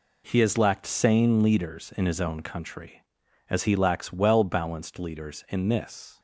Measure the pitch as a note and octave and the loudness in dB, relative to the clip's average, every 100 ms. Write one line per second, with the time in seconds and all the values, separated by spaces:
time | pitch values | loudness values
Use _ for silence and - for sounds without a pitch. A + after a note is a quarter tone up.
0 | _ _ - A#2+ G#2+ - G#2+ G2 - - | _ _ -2 2 2 4 2 2 -6 0
1 | A#2 A2+ A#2 A2+ A2 G#2+ E2 D#2+ - - | 4 4 4 4 4 2 -2 -10 -12 -2
2 | F2+ E2 E2+ D#2+ - E2+ D#2+ - - - | -2 0 -2 -4 -8 -10 -10 -14 -18 -20
3 | _ _ _ _ _ F#2 - G2 F#2 E2+ | _ _ _ _ _ -2 0 2 2 0
4 | - F2+ G#2 A2+ F#2+ F2+ E2 D#2+ D#2 - | -6 0 4 4 2 -2 -4 -8 -10 -10
5 | F2 D2+ D2+ - - F#2+ F#2+ A#2 - - | -8 -8 -12 -14 -8 -4 0 -2 -4 -18
6 | - _ | -20 _